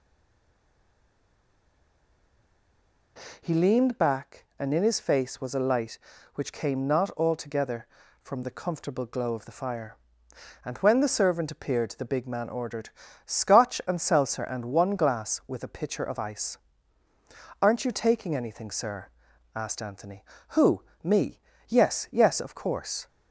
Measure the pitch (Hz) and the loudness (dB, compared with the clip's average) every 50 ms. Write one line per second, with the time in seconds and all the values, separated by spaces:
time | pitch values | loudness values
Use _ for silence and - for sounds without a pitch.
0 | _ _ _ _ _ _ _ _ _ _ _ _ _ _ _ _ _ _ _ _ | _ _ _ _ _ _ _ _ _ _ _ _ _ _ _ _ _ _ _ _
1 | _ _ _ _ _ _ _ _ _ _ _ _ _ _ _ _ _ _ _ _ | _ _ _ _ _ _ _ _ _ _ _ _ _ _ _ _ _ _ _ _
2 | _ _ _ _ _ _ _ _ _ _ _ _ _ _ _ _ _ _ _ _ | _ _ _ _ _ _ _ _ _ _ _ _ _ _ _ _ _ _ _ _
3 | _ _ _ - - - - - - - 165 165 175 190 220 240 262 254 240 _ | _ _ _ -18 -18 -18 -18 -10 -4 0 2 4 4 4 4 4 4 2 2 _
4 | 175 147 135 131 - _ - - _ _ _ _ 143 135 143 165 196 226 220 - | 2 2 2 -2 -6 _ -20 -20 _ _ _ _ -4 -2 0 2 2 2 0 0
5 | - - 147 135 131 127 - - 135 127 139 135 127 131 127 120 113 110 - _ | 0 2 2 2 2 -2 -6 -10 -8 -4 -2 -2 0 2 0 0 -2 -4 -12 _
6 | _ - - - - _ _ - 139 - - - - 143 135 131 135 139 147 165 | _ -20 -20 -20 -20 _ _ -8 -8 -8 -8 -4 -2 -2 -2 -2 0 2 2 2
7 | 196 190 - - 160 165 165 156 - 147 151 143 139 127 120 117 - _ _ - | 2 0 -2 0 0 0 0 -2 -6 -4 -2 -2 -2 -2 -4 -8 -8 _ _ -20
8 | - _ _ _ _ - 139 127 120 127 - - - 180 165 - - 147 127 131 | -20 _ _ _ _ -8 -8 -6 -6 -8 -8 -6 -6 -6 -6 -4 -8 -8 -6 -6
9 | 127 113 - 127 123 120 117 110 - - - - 135 127 120 117 113 107 - _ | -8 -4 -4 -2 -2 -2 -2 -4 -6 -14 -12 -8 -6 -6 -6 -6 -8 -12 -16 _
10 | _ _ _ _ _ _ - - - - - _ - 123 123 - - 202 233 262 | _ _ _ _ _ _ -20 -20 -20 -20 -20 _ -10 -10 -8 2 4 4 6 6
11 | 277 262 - - 202 185 170 170 160 147 147 _ - - 127 120 117 110 - - | 4 2 2 2 2 2 2 0 -4 -6 -6 _ -4 0 0 0 0 -2 -4 -10
12 | 131 123 139 131 123 131 123 120 117 - 101 123 120 113 117 113 110 - _ - | -4 -2 -2 -4 -2 -4 -6 -6 -6 -6 -6 -6 -6 -6 -8 -8 -10 -12 _ -20
13 | - - - - _ - - - - - 196 226 247 - - - - - 180 170 | -20 -20 -20 -20 _ -8 -6 -4 4 8 8 8 8 8 0 -6 -2 -2 -2 -2
14 | - - 180 147 135 - - - 117 - 127 127 117 120 131 160 175 196 202 185 | 0 4 4 4 4 2 -2 -6 -6 -6 -6 -6 -4 0 2 2 2 2 2 2
15 | 170 143 123 113 107 - - - _ - 131 120 - 123 - - 156 - - - | 2 2 2 0 -4 -6 -8 -10 _ -8 -8 -8 -8 -10 -8 -8 -8 -6 -6 -6
16 | - - 127 - 110 107 107 - - - - _ _ _ _ _ _ _ _ _ | -6 -6 -4 -6 -6 -6 -6 -8 -8 -8 -10 _ _ _ _ _ _ _ _ _
17 | _ _ _ _ _ _ - - - - - _ - 202 233 226 - 254 214 - | _ _ _ _ _ _ -20 -20 -20 -20 -4 _ 2 2 2 2 -2 -4 -4 0
18 | - 233 233 - - 185 156 131 120 113 - - 117 104 - - - 110 101 98 | 2 2 0 2 0 -4 -2 -2 -4 -6 -8 -10 -12 -10 -8 -8 -6 -6 -8 -8
19 | - - _ _ _ _ _ _ _ _ _ 110 113 104 - - 113 104 98 - | -10 -14 _ _ _ _ _ _ _ _ _ -8 -8 -6 -6 -8 -8 -10 -10 -12
20 | - 101 98 101 _ _ - - _ _ - 311 294 180 110 - - - _ _ | -14 -16 -16 -16 _ _ -20 -20 _ _ 2 4 4 4 4 2 -4 -20 _ _
21 | - 170 208 202 135 - - _ _ _ _ _ _ _ 226 247 196 131 - - | -2 2 2 2 2 0 -6 _ _ _ _ _ _ _ 4 4 4 4 2 -8
22 | - - - 214 233 170 - - - - - - - 190 139 85 - - - - | -8 -4 4 4 4 4 4 -2 -8 -8 -12 -6 -4 -4 -4 -4 -6 -8 -10 -10
23 | - _ _ _ _ _ | -12 _ _ _ _ _